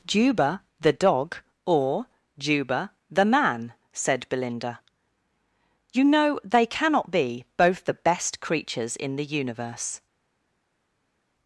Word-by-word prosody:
"Juba, 200 - +2 0.2
the 155 -2 +4
dog, 170 -5 +2 0.3
or 155 - +1 0.3
Juba, 145 +5 -1 0.2
the 195 - +4
man?" 160 - +2 0.2
said 130 -2 -1
Belinda: 120 -2 -5 1.1
"you 260 +3 +4
know, 295 0 +5
they 230 +4 +5
cannot 270 - +1
be 125 -8 -1
both 175 0 +4
the - - -3
best 170 +1 0
creatures 125 -8 -3
in 135 -1 -6
the 145 - -3
universe." 120 -5 -5
150 Hz, 110 wpm, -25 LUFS, 130-200 Hz, 1.1 s, know